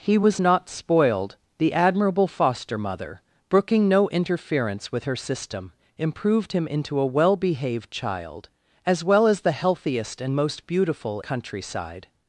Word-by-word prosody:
He 205 +1 +4
was 210 -2 +3
not 180 0 +3
spoiled. 115 - +1 0.2
The 160 -1 +1
admirable 190 +3 +3
foster 120 - -1
mother, 95 -4 -8 0.3
brooking 200 +2 +4
no 195 +1 +5
interference 155 - -2
with 120 - -3
her 130 -2 -3
system, 95 - -7 0.2
improved 205 +7 -1
him 175 -3 0
into 145 -1 -4
a 135 - +2
well 155 +9 +4
behaved 130 - -3
child, 90 -6 -7 0.4
as 180 -2 +1
well 200 +4 +6
as 205 -4 +2
the 175 - +2
healthiest 150 -9 -2
and 135 +1 -3
most 145 0 -2
beautiful 160 - -2
countryside. 95 - -8
155 Hz, 145 wpm, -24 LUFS, 120-185 Hz, 0.4 s, well